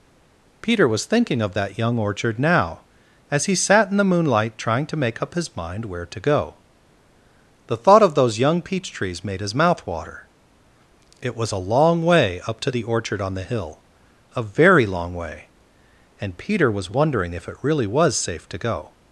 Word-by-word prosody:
Peter 230 -3 +3
was 110 -1 -2
thinking 225 - +1
of 105 -4 -3
that 100 0 -4
young 115 +1 -1
orchard 105 +2 -3
now, 135 - +1 0.5
as 145 0 +1
he 195 - +1
sat 200 +3 +5
in 200 - -1
the 200 - +4
moonlight 130 - +1
trying 115 +7 -1
to 155 - -8
make 120 -7 -3
up - - -6
his 175 -2 -5
mind 90 +6 -8
where 85 -5 -10
to - - -13
go. - - -1 1.1
The 115 - -3
thought 195 - +8
of 195 -6 +5
those 125 -7 +2
young 155 +7 +2
peach 185 +2 -6
trees 90 -3 -7
made 100 -2 -7
his 105 -1 -5
mouth 165 +3 +2
water. 85 -3 -10 0.9
It 125 -2 -6
was 115 -2 -4
a 95 -3 -5
long 160 - +3
way 155 - +4
up 115 0 -7
to 140 - -2
the 120 -3 -4
orchard 115 -2 -3
on 95 -1 -5
the 95 - -7
hill, 95 -6 -8 0.5
a 125 - -3
very 145 - +6
long 90 -2 -6
way, 85 -4 -11 0.7
and 95 -4 -9
Peter 210 - +1
was 100 -3 -6
wondering 125 - 0
if 85 - -12
it - - -11
really 135 -3 0
was 95 - +2
safe - - -4
to - - -10
go. - - -6
115 Hz, 190 wpm, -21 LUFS, 100-160 Hz, 1.1 s, thought